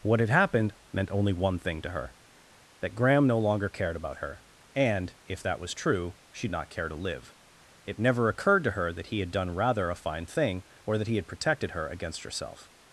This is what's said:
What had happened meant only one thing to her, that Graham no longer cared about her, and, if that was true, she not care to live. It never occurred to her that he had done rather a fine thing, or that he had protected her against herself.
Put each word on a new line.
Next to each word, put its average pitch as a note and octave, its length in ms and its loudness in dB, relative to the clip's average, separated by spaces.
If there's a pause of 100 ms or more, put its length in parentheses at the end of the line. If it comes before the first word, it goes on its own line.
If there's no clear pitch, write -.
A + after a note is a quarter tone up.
What A2 160 4
had A2+ 100 4
happened A#2+ 440 4 (180)
meant F#2+ 200 0
only G2+ 220 2
one F#2 260 2
thing E2 240 -4
to F2 80 -6
her, C#2 240 -6 (640)
that F#2 160 -6
Graham C3+ 320 6
no A#2 100 4
longer G#2 320 2
cared E2+ 260 -2
about D#2 220 -6
her, D2 240 -10 (320)
and, G#2+ 400 0 (140)
if F#2 160 -6
that F#2 160 -2
was F2+ 160 -8
true, F2+ 400 -2 (160)
she - 180 -6
not E2 200 -4
care E2 180 -6
to D#2+ 80 -8
live. D#2 400 -8 (520)
It G2+ 100 -8
never A#2 320 2
occurred G3 360 2
to G#2+ 60 4
her F2 220 -2
that F2+ 140 -8
he A2 120 -2
had F2+ 120 -2
done F#2 180 0
rather G2 400 0
a F2 60 -2
fine E2 320 -6
thing, F#2+ 360 -2 (220)
or G#2+ 140 0
that G#2+ 80 -2
he A2+ 80 -2
had G2+ 120 -2
protected A2+ 440 -2
her E2 160 -6
against F2 360 -10
herself. - 460 -12 (240)